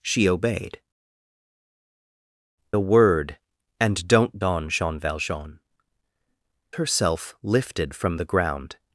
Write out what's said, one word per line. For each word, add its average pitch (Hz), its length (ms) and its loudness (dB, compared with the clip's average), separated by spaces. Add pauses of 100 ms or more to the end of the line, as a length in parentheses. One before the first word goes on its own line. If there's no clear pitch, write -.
She - 260 2
obeyed. 92 540 -2 (1900)
"A 104 100 2
word, 95 580 4 (420)
and 101 260 0
don't 113 380 4
on 82 260 -2
Jean 80 300 -4
Valjean. 76 600 -8 (1120)
Herself - 720 -2
lifted 101 520 -2
from 87 220 -2
the 90 80 -4
ground. 76 520 -2 (180)